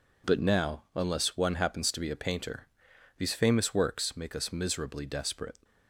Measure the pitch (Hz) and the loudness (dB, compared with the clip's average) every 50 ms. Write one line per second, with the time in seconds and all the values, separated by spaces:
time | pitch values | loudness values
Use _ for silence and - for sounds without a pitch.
0 | _ _ _ _ - - 87 - - 95 101 92 80 76 76 - _ _ _ - | _ _ _ _ 2 2 2 4 4 4 4 4 2 0 -4 -8 _ _ _ -2
1 | 90 90 85 80 - - - - 90 90 90 85 90 82 - 82 80 - - 85 | 0 0 0 0 0 -2 0 0 0 0 2 2 0 0 0 -2 -4 -4 -2 -2
2 | 85 76 76 - - 95 90 87 - - - - - _ _ _ _ _ - - | -4 -4 -4 -4 -2 -4 -2 -2 -4 -8 -10 -10 -14 _ _ _ _ _ -20 -20
3 | - - _ _ 95 90 - - 113 113 117 113 101 - - 98 90 71 - - | -20 -20 _ _ -4 -4 0 4 4 6 6 4 2 2 2 2 2 2 0 -4
4 | - - - 85 82 82 - 76 - - - 85 90 87 - - 76 69 - 73 | -6 -6 -6 -6 -10 -8 -6 -6 -6 -4 -2 -2 -2 -2 -2 -2 -4 -6 -6 -8
5 | 73 67 71 71 - - - - - - - - _ _ _ _ _ | -6 -4 -6 -4 -4 -4 -6 -6 -10 -10 -10 -18 _ _ _ _ _